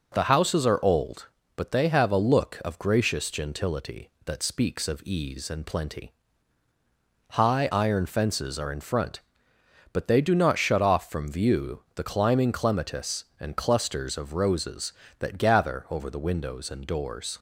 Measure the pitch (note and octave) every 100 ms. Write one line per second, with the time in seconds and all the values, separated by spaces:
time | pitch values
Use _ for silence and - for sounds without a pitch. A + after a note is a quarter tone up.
0 | _ - F2+ C#3 F3+ E3+ B2+ G#2 G2 E2
1 | C2 - - _ _ - E2+ B2 D#3+ D3+
2 | A2+ G2 A2 C3+ - - - D#2+ G2 A2+
3 | A2+ D2 - - D2+ D2 F#2 D2 - A1
4 | - _ - D2+ - - A2 - - D2
5 | - F#2 C#2+ C2+ - D#2+ D#2+ F2 D2+ -
6 | - _ _ _ _ _ _ _ _ _
7 | _ _ _ - A2+ C3 C#3+ G2+ G#2+ G2+
8 | F2 - G#2+ - C2+ C#2+ D2 C#2+ - A#2+
9 | - - _ _ _ _ _ _ _ F2+
10 | - A#2+ D3 F3 E3+ - - G2+ G2 F2+
11 | - D#2+ D2 D#2 A2+ F2 C2+ C#2 _ -
12 | - G#2 G#2+ B2+ B2+ - A#2 G2+ E2 C#2+
13 | - - - _ D2+ - - A#2+ - D2
14 | C2 D2+ C#2+ D#2+ G2 E2+ - - - _
15 | - _ - F#2 G#2+ A2+ D#2+ C2 - E2
16 | C#2 D2 D#2+ F2+ C#2 B1+ - C2+ C2 D#2+
17 | C2+ A#1 - -